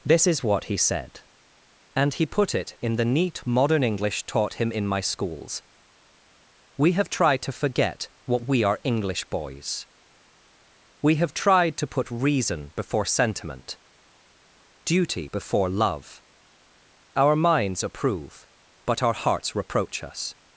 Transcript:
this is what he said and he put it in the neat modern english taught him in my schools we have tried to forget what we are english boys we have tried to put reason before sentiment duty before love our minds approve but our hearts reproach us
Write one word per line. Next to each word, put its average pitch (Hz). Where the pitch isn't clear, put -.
this 160
is 170
what 104
he 101
said -
and 139
he 160
put -
it -
in 117
the 117
neat 151
modern 139
english 104
taught 107
him 113
in 104
my 98
schools 80
we 165
have 196
tried 147
to -
forget 127
what 120
we 131
are 101
english 104
boys 71
we 156
have 156
tried 180
to 147
put -
reason 117
before 107
sentiment 87
duty 160
before 98
love 95
our 143
minds 151
approve 95
but 117
our 117
hearts -
reproach -
us -